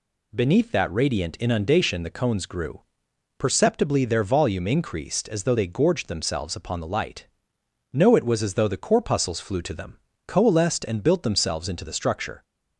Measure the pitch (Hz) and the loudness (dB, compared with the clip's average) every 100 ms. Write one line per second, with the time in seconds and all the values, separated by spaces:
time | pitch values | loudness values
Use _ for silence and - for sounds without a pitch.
0 | _ _ _ 107 123 208 226 101 85 92 | _ _ _ -2 4 4 4 0 0 0
1 | 143 110 85 - 120 113 101 165 - 90 | 0 0 -2 -2 0 0 2 2 2 -4
2 | 82 - 123 107 - 87 76 - _ _ | -6 -2 -2 -2 -4 -6 -6 -8 _ _
3 | _ _ _ _ - - 170 - 160 143 | _ _ _ _ -2 2 0 2 0 0
4 | 120 113 98 135 139 95 90 156 - 82 | 2 0 2 2 2 0 0 -2 -2 -8
5 | 69 - - 107 131 117 92 87 156 175 | -6 -8 -6 -6 0 0 0 0 0 0
6 | - 82 - 78 76 90 - 87 82 104 | -6 -8 -4 -6 -6 -10 -6 -6 -4 -4
7 | 71 - - _ _ _ _ _ _ 131 | -4 -10 -20 _ _ _ _ _ _ 4
8 | 202 202 117 113 104 92 107 98 - 226 | 6 6 4 0 0 2 0 0 0 0
9 | - 107 - 85 - 92 - 82 95 - | 2 -2 -2 -6 -4 -4 -4 -10 -12 -18
10 | _ _ - 180 233 160 165 - - 113 | _ _ -2 2 4 4 2 -2 -4 0
11 | 101 180 120 98 95 82 90 85 76 - | 0 0 0 0 -2 -4 -6 -8 -8 -4
12 | 131 - - - _ _ _ | -4 -4 -8 -12 _ _ _